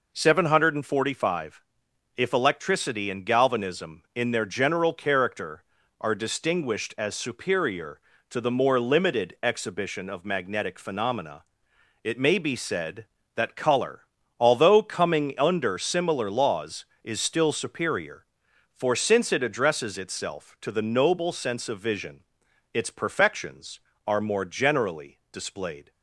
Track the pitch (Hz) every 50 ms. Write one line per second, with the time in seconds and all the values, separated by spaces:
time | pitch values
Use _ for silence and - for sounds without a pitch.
0 | _ _ _ - - 160 156 175 180 147 151 156 156 165 151 147 135 - 147 135
1 | 131 139 131 - - 101 87 85 78 78 - - _ _ _ _ _ _ _ _
2 | _ _ _ - 123 120 - 123 123 139 151 - - - 190 180 - 147 120 107
3 | 101 101 95 98 92 95 113 117 131 131 127 110 98 92 87 - 90 82 80 80
4 | _ _ _ 120 120 120 117 113 107 95 90 113 131 147 165 170 170 165 160 -
5 | - 147 143 135 127 113 - - 95 80 76 - _ _ _ _ _ _ _ _
6 | - 110 110 98 110 101 - - - 160 170 180 151 120 107 101 - - - -
7 | 107 104 - - - 120 110 - - 175 190 190 170 123 95 87 80 73 76 _
8 | _ _ _ _ _ _ - 123 113 123 123 127 135 135 131 123 120 120 143 165
9 | 190 180 139 113 92 85 - _ - 120 113 - - 110 92 - 101 90 - 101
10 | 92 95 98 90 - 104 98 95 90 95 104 107 101 95 - - - 110 98 98
11 | 110 127 123 104 82 78 73 73 _ _ _ _ _ _ _ _ _ _ _ _
12 | _ 110 117 120 131 147 185 208 151 151 127 110 - - 101 90 82 80 87 113
13 | 107 _ _ _ _ _ _ - 113 - _ - - 156 143 127 95 71 67 -
14 | _ _ _ _ _ _ _ _ 120 120 123 117 151 180 214 214 214 - - -
15 | 175 170 165 151 147 139 - 127 139 165 185 175 131 107 92 87 - - - 175
16 | 180 170 156 131 110 98 101 123 139 127 98 80 76 78 - - - _ _ _
17 | _ 113 113 101 - - - 160 160 151 135 - - - - - 170 165 135 95
18 | 80 73 71 73 _ _ _ _ _ _ _ _ _ _ _ _ - 127 120 -
19 | - - 220 240 226 - 185 147 127 113 101 117 131 151 151 - 131 107 90 95
20 | 95 - - - 101 87 73 76 - - - _ - 117 101 110 107 110 117 127
21 | 139 165 180 180 170 175 160 - - 131 120 117 - - 113 95 98 113 104 95
22 | - 78 71 69 _ _ _ _ _ _ _ _ _ _ - 117 113 - _ -
23 | 110 104 - - 196 214 - - - - 65 67 - - - - _ _ _ _
24 | _ 107 104 104 107 107 101 98 95 90 - - 127 143 151 139 113 95 82 76
25 | 71 71 _ _ _ _ - 95 - - _ 98 95 87 76 73 73 _ _ _